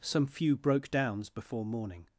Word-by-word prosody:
Some 150 -3 +3
few 145 +1 +2
broke 140 +1 +2
downs 115 -8 0
before 110 +1 -7
morning. 105 -7 -6
120 Hz, 165 wpm, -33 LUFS, 105-140 Hz, -, Some